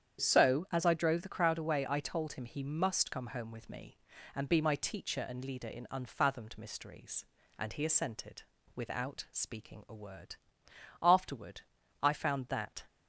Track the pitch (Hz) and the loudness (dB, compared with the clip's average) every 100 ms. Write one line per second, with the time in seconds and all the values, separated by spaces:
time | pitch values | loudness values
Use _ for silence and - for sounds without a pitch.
0 | _ - - - 139 135 180 170 170 165 | _ -6 4 8 8 6 2 2 4 4
1 | 165 170 180 - 170 165 156 147 127 143 | 2 2 -2 2 2 4 0 0 0 -2
2 | - 170 156 - 123 143 139 151 190 - | -2 -4 -4 -6 -8 -6 -4 0 0 0
3 | - 135 120 123 113 113 - - 113 - | -2 -4 -4 -6 -6 -10 -10 -12 -12 -20
4 | _ - - - 139 165 156 147 - 196 | _ -20 -10 -6 2 4 4 0 -2 -4
5 | - - 113 123 131 127 117 - 120 131 | -4 -4 -4 -4 -4 -6 -6 -8 -6 -6
6 | 123 - 143 131 107 - 104 - 101 85 | -6 2 2 2 -10 -10 -10 -10 -10 -14
7 | - - - _ _ - 107 127 156 - | -12 -12 -12 _ _ -6 -6 -2 0 2
8 | 143 110 - - - _ _ - 120 - | 0 -4 -12 -16 -20 _ _ -8 -4 -2
9 | 131 - - - - 110 - 110 104 110 | -4 -6 -8 -8 -6 -8 -10 -16 -14 -12
10 | 101 95 87 - _ _ - - - - | -10 -12 -14 -18 _ _ -20 -20 -20 2
11 | 175 185 - 120 95 - - _ _ _ | 6 6 4 -8 -8 -12 -18 _ _ _
12 | 143 151 156 139 123 123 107 - - _ | 2 4 0 0 0 -2 -4 -10 -16 _